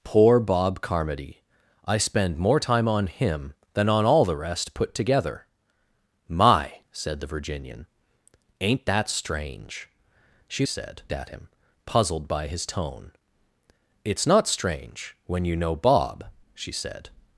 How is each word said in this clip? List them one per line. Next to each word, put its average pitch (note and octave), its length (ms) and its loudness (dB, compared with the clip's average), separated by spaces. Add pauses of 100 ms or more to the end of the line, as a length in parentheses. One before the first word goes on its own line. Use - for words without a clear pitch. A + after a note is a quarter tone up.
"Poor A2+ 360 8
Bob F#2+ 420 0
Carmody. D2+ 600 -4 (420)
I G#2+ 120 0
spend F#2 400 0
more G#2+ 220 4
time A#2 300 2
on G#2 200 0
him D#2 460 -4 (200)
than G#2 160 2
on G#2+ 160 4
all C#3 200 6
the E2 100 0
rest E2 380 -8
put - 200 -4
together." A#2 520 -2 (840)
"My!" E2+ 520 4 (120)
said D2+ 280 -8
the - 60 -6
Virginian. C#2 600 -10 (720)
"Ain't A#2 260 -2
that G2+ 240 0
strange!" C#2+ 800 -8 (580)
She - 180 -2
said - 480 -10
at C#2 180 -8
him, - 180 -16 (380)
puzzled E2 420 0
by D2+ 180 -4
his D#2+ 200 -8
tone. C2 460 -8 (920)
"It's G2+ 220 -2
not G3+ 200 6
strange - 680 -6 (100)
when F2+ 180 0
you E2+ 120 0
know E2 180 0
Bob," A2 500 2 (300)
she - 180 -10
said. - 380 -10 (260)